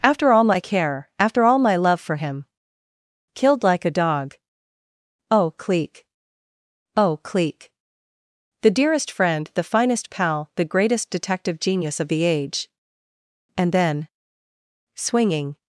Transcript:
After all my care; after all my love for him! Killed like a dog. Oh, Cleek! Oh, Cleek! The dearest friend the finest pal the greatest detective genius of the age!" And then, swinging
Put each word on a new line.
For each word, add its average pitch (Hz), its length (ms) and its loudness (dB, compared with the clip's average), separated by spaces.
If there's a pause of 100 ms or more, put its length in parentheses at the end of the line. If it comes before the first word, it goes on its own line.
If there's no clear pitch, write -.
After 277 280 2
all 226 120 6
my 208 160 2
care; 156 520 -4 (100)
after 220 240 2
all 247 160 4
my 226 160 2
love 175 240 2
for - 160 -6
him! 143 300 -8 (920)
Killed 269 280 2
like 180 200 2
a 170 80 0
dog. 147 440 -2 (920)
Oh, 190 280 2
Cleek! - 480 -4 (920)
Oh, 185 280 2
Cleek! - 480 -4 (920)
The 220 80 6
dearest 285 400 0
friend 160 440 -2
the 170 100 -2
finest 240 460 0
pal 160 460 -2
the 175 80 0
greatest 220 460 0
detective 180 480 -4
genius 175 420 -4
of 156 100 -4
the 160 120 0
age!" 156 480 -4 (840)
And 175 160 0
then, 160 380 -2 (840)
swinging 160 600 -2 (180)